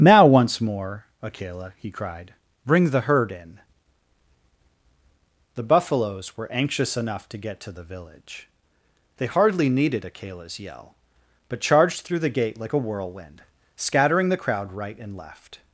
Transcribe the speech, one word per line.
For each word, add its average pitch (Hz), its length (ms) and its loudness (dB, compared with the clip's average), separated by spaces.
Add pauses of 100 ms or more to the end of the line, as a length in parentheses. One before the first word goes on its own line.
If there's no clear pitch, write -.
"Now, 196 220 10
once 131 340 6
more, 101 460 -6 (160)
Akela," 92 560 -12
he 107 140 -12
cried. 90 420 -12 (320)
"Bring 165 240 4
the 131 120 2
herd 123 300 2
in." 87 280 -16 (1900)
The - 80 -8
buffaloes 113 720 0
were 110 160 -12
anxious 131 460 -2
enough 113 320 -6
to 113 80 -14
get 104 220 -12
to - 120 -16
the 87 120 -16
village. 85 680 -18 (680)
They 127 100 -4
hardly 180 420 2
needed 131 340 0
Akela's 90 560 -14
yell, 78 360 -18 (540)
but 120 120 -8
charged 165 400 4
through 175 160 -6
the 160 120 -2
gate 113 300 -4
like 110 140 -6
a 151 60 0
whirlwind, 95 640 -8 (340)
scattering 160 540 0
the 185 80 0
crowd 101 340 -6
right 101 260 -12
and 101 200 -14
left. - 420 -20 (140)